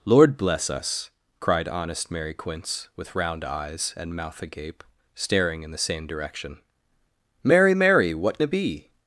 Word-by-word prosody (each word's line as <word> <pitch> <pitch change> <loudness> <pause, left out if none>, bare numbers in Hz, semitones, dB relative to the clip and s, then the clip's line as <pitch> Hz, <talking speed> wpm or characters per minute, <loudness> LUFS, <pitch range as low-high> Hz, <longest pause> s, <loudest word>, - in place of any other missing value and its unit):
'Lord 140 +6 +8
bless 95 -8 -1
us!' - - -4 0.3
cried - - +1
honest 85 -2 -5
Mary 80 -2 -6
Quince, - - -7
with - - -13
round 85 -3 -3
eyes 75 +6 -4
and 85 0 -9
mouth 80 -2 -9
agape, 75 +2 -12 0.3
staring 90 -5 0
in 80 0 -13
the 80 - -12
same 80 0 -2
direction. 75 -1 -9 0.9
'Mary 190 +2 +7
Mary, 185 - +5
what 80 - -2
it 150 - +1
be?' 160 - -3
85 Hz, 150 wpm, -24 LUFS, 80-105 Hz, 0.9 s, Lord